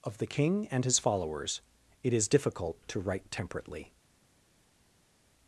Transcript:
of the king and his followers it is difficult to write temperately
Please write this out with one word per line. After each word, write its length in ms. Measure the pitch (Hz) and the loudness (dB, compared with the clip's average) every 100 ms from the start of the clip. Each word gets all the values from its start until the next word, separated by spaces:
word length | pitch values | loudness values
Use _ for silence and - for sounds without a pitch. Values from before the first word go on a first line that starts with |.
of 140 | 135 - | -8 -4
the 100 | |
king 420 | 113 - 151 202 214 | -4 2 2 2 0
and 140 | 127 | 0
his 120 | 131 120 | 2 4
followers 640 | 127 101 80 76 - - _ _ _ _ | 4 2 0 -4 -6 -8 _ _ _ _
it 100 | 127 | 0
is 160 | 117 107 | 2 4
difficult 480 | 147 127 - 85 - - | 4 4 -2 -6 -6 -6
to 140 | 110 | -4
write 280 | 95 95 - | -2 -4 -6
temperately 640 | - 95 - - 80 - _ _ _ _ _ _ _ _ _ _ _ _ _ _ _ | -8 -6 -8 -8 -12 -12 _ _ _ _ _ _ _ _ _ _ _ _ _ _ _